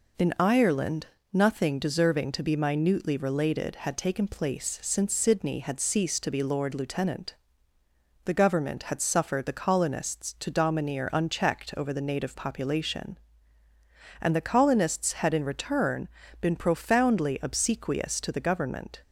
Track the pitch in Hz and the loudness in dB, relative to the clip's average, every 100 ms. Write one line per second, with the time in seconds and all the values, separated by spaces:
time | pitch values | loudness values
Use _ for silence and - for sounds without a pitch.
0 | _ - 175 - 185 247 220 135 135 156 | _ 0 0 4 4 6 4 4 -2 -4
1 | - _ _ 185 208 - 160 139 151 151 | -8 _ _ 4 4 4 0 0 -2 4
2 | 170 156 135 135 156 151 147 147 165 196 | 4 4 -2 -4 -2 0 0 2 2 2
3 | - 139 135 139 156 151 - - - 139 | 0 -2 0 0 0 0 -4 -4 -6 -2
4 | 185 190 202 - 147 - - - - - | -4 0 -2 -2 -4 -2 -6 -8 -4 0
5 | 202 - 226 214 147 131 139 131 - 220 | 0 2 2 2 0 -4 -6 -4 0 0
6 | 175 - 156 135 139 143 139 135 131 - | 0 -2 -2 -2 0 0 -2 -4 -4 -2
7 | 165 120 - - _ _ _ _ _ _ | -2 -2 -10 -18 _ _ _ _ _ _
8 | _ _ - 180 196 175 139 127 - 139 | _ _ -4 4 4 4 -2 -6 -6 -4
9 | - 175 - 139 131 - - 185 165 127 | 0 0 0 -4 -4 -4 2 4 2 0
10 | - - - - - 156 160 160 147 139 | -6 -8 -12 -8 -4 0 2 2 -2 -2
11 | 131 156 160 - 170 - - - 147 139 | -2 0 0 0 0 -2 -10 -6 -4 -4
12 | 139 143 135 - 139 - 135 156 156 - | -2 -2 -4 -6 -8 -4 -2 -2 -2 -6
13 | - 190 _ _ _ _ _ _ _ _ | -8 -14 _ _ _ _ _ _ _ _
14 | - - 165 160 - 240 285 240 160 - | -20 -4 -2 0 2 4 6 4 2 0
15 | - - 165 156 139 135 - 285 165 127 | -4 -2 0 0 -2 -6 -4 0 0 -2
16 | 180 - - - 175 170 170 165 - 233 | -8 -14 -20 -4 -2 0 0 0 4 4
17 | 254 208 147 - 147 - - 220 - - | 6 4 0 -2 -4 -2 -2 -2 -2 -2
18 | - - - 143 170 180 131 - - - | -2 -4 -4 -2 0 0 -2 -4 -10 -18
19 | _ | _